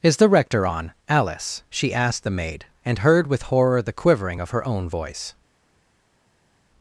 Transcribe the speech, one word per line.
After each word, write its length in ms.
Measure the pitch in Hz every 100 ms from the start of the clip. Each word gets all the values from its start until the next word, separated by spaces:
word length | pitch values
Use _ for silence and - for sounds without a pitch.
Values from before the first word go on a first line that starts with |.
"Is 140 | 170 147
the 100 | 214
Rector 380 | 185 - 113
on, 280 | 95 82 80 _ -
Alice?" 540 | 147 98 76 - - _
she 240 | - 135
asked 320 | 113 123 -
the 80 | 107
maid, 360 | 95 82 76 - _
and 160 | 120 120
heard 260 | 147 170 147
with 240 | 135 -
horror 320 | 131 127 127
the 100 | 113
quivering 480 | - 175 143 95 87
of 120 | 85
her 120 | 120
own 280 | 131 104 87
voice. 480 | 85 76 - - _ _ _ _ _ _ _ _ _ _ _ _ _ _ _